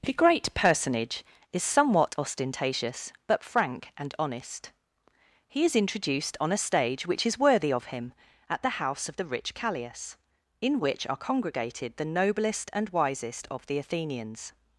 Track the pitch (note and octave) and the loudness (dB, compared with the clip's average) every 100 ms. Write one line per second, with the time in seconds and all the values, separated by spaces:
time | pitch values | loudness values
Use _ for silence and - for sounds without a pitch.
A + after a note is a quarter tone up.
0 | - C4 E4 E4 - - F#3+ D3+ - A#2+ | -2 4 6 6 0 4 4 4 2 0
1 | A2+ - - _ _ F3+ - - C#4+ F3+ | -2 -6 -10 _ _ -4 2 4 6 6
2 | - - C#3 - C3+ C3 C3+ C3 A#2 - | 4 0 -4 -2 -4 0 -2 0 -4 -6
3 | - - - - - A#3+ F3+ B2 - - | -12 -16 -2 -2 2 0 0 -4 -12 -10
4 | D3 - D3+ A#2+ - - - _ _ _ | -8 -4 -4 -4 -12 -16 -16 _ _ _
5 | _ _ _ _ _ C#4 E4 A#3 G3 G#3 | _ _ _ _ _ 0 4 4 2 -2
6 | D#3 C3+ - - D#3 G3+ - E3+ A#2+ C3+ | -2 -2 -4 -2 0 0 2 2 2 -2
7 | F3 - A#3 A3+ C#4+ A3+ D3+ B2 - B2+ | -2 0 0 4 4 6 4 0 -2 -8
8 | A#2+ _ _ _ _ E3 E3+ - C#3 C#3+ | -8 _ _ _ _ -4 -2 -2 -4 -2
9 | - D3+ F3 B2 - - A#3 D#3 A#2+ - | -6 -6 -4 -4 -4 -4 -4 -2 -6 -10
10 | - - _ _ _ _ B3 C#4+ C#3+ - | -14 -16 _ _ _ _ 0 2 2 0
11 | - C3+ - C4 F#3 C3 A#2 - A#2+ - | -4 -4 0 0 0 -2 -4 -4 -8 -4
12 | D#3 E3+ G3 G#3 A3 G#3+ - G#3 G#3+ F3 | -2 2 2 2 0 -2 -6 -4 -2 2
13 | C#3+ C3+ A#2 - - B2+ - C#3+ C#3 E3+ | 2 0 -6 -10 -10 -10 -4 -4 -2 -4
14 | D#3 B2+ A2 A2 - _ _ | -2 -4 -6 -10 -14 _ _